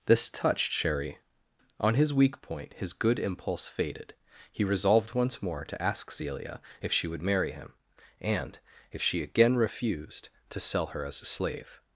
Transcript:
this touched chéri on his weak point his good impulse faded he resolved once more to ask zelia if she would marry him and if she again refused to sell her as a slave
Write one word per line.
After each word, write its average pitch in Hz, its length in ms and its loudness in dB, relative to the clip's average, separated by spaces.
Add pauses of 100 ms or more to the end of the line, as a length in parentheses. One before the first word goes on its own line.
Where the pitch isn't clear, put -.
this - 240 6
touched - 420 -2
chéri 73 460 -2 (640)
on 110 160 2
his 147 180 2
weak 135 280 4
point - 340 -10
his 90 180 -6
good 117 260 2
impulse 92 480 -2
faded - 460 -6 (380)
he - 120 -2
resolved 101 500 2
once 123 280 -2
more 80 240 -4
to - 160 -8
ask - 300 -2
zelia 71 480 -6 (220)
if 95 100 -4
she - 160 0
would 80 140 -4
marry 92 300 0
him 69 220 -14 (460)
and 95 400 -4 (320)
if - 100 -8
she 87 200 0
again 117 340 6
refused 107 720 -2 (200)
to - 100 -6
sell 87 280 4
her 71 180 -6
as 71 160 -4
a - 40 -12
slave - 560 -4 (140)